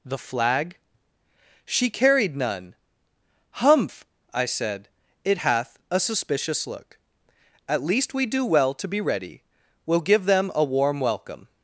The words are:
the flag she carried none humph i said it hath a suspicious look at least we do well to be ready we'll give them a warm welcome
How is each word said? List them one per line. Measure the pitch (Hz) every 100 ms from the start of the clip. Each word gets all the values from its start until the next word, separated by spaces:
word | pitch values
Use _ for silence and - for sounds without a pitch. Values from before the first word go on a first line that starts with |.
the | 131 131
flag | - 127 117 131 170 - _ _ _ _ _ _ _ _
she | - - 247
carried | - 262 277 196
none | 139 120 98 92 - _ _ _ _ _ _ _ -
humph | 262 302 170 - - _ _
i | 123 127
said | - 113 101 - _ _ _
it | 190 196
hath | 151 117 123 _ _
a | 180
suspicious | - 220 - 139 - 151 135
look | 101 _ _ _ _ _ _ _ _ -
at | 143
least | 151 233 -
we | 269 254
do | 262 247
well | 156 135 143
to | 180
be | 208
ready | 170 101 90 - _ _ _ _ -
we'll | 170
give | 156 208
them | 185 190 190 156
a |
warm | 147 131 139 143
welcome | 127 107 - 71 - _